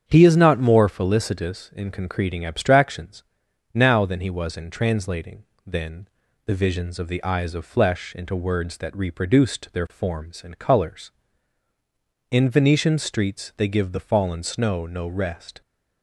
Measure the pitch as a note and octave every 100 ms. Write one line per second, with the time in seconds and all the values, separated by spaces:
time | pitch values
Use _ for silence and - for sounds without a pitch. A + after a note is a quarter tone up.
0 | _ D#3 F3 D#3+ E3+ A#2+ B2 A2+ G#2 -
1 | F#2 A2 - F2+ F2 F#2 - - G2+ F#2+
2 | F2+ - F#2+ F2 E2+ - - C3+ C#3 -
3 | - - _ _ _ _ _ A2+ B2+ A#2
4 | F#2+ F2 F#2+ F2 E2 D#2+ E2 - A2+ A2
5 | F#2+ E2+ F2 G2+ _ _ - F2 E2 E2
6 | G2+ _ _ _ - G2 F#2+ F2 F2 F2
7 | E2+ F2+ F#2 F2+ F2 E2 - - G2 F2+
8 | - - F2+ F#2 F2+ F2+ F2 - E2 G2
9 | F#2 - F#2 C3 C3+ - - F2+ E2+ _
10 | F#2+ D#2+ D#2+ - F2 E2+ - B2 D#2+ -
11 | - _ _ _ _ _ _ _ _ _
12 | _ _ _ B2 C3 C3 C#3 D3 D#3+ D#3
13 | - - G2 - - - G#2 G#2+ F#2 F#2+
14 | _ G#2+ F#2 E2+ E2 - A2+ F2+ E2 F2+
15 | F2 F#2 F2+ E2 - - _ _ _ _